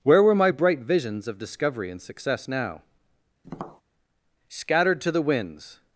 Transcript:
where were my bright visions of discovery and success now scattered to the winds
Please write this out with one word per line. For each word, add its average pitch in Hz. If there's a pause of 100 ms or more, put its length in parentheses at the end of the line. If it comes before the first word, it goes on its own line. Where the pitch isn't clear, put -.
where 170
were 214
my 190
bright 165
visions 117
of 104
discovery 110
and 90
success -
now 123 (1700)
scattered 170
to 170
the 160
winds 110 (140)